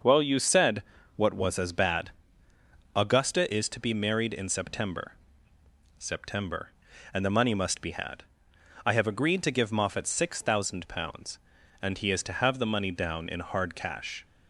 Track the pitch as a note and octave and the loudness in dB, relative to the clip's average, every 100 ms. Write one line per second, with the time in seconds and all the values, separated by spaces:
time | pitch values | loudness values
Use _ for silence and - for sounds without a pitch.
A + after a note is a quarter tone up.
0 | A#2+ C#3+ C#3+ C3+ - F#3 D3+ G#2 - - | 8 6 6 2 4 6 4 2 -8 -20
1 | - - G#2+ F#2+ F#2+ F2 F2+ F2+ F#2 E2+ | -18 0 0 2 -2 0 -2 2 2 2
2 | - - _ - - - - - _ G2+ | -4 -14 _ -20 -20 -20 -20 -20 _ 0
3 | G#2 B2+ C3+ F3+ F3+ G#2 G#2+ B2+ A#2+ A2 | 4 4 4 0 0 0 -2 -4 -2 0
4 | G#2 A2 A2+ - F#2+ - F#2 - G#2 E2 | 0 0 -2 -4 -4 -4 -4 -4 -4 -4
5 | - - - - _ - - _ - - | -10 -16 -20 -20 _ -20 -20 _ -20 -14
6 | - D#2+ - G2+ F#2+ D#2+ - _ - - | -8 -8 -4 -6 -4 -6 -10 _ -20 -20
7 | - F#2+ G2 G#2 B2 G2+ F2+ - E2+ - | -6 -2 2 4 4 2 0 -2 -4 -6
8 | B1 C2+ - _ _ - - - - A2+ | -10 -12 -20 _ _ -20 -20 -2 2 4
9 | G#2+ G2+ D3+ F#3 D#3+ B2+ A2 A2 G2+ - | 2 0 0 0 0 0 0 2 0 0
10 | - - E3+ - - G#2+ G2 F#2 - - | -4 -2 -2 -2 0 0 0 -6 -8 -6
11 | E2 - - - _ - - - F#2+ F#2+ | -6 -8 -14 -16 _ -20 -20 -6 -4 -2
12 | G2+ F#2+ - - B2+ C3 A2+ G#2 G2 F2 | 0 0 -2 0 0 0 -2 0 -2 -2
13 | E2+ E2 E2 F2 - G2 F2+ - - - | -4 -4 -6 -8 -4 -4 -4 -4 -8 -8
14 | - - - _ | -10 -12 -16 _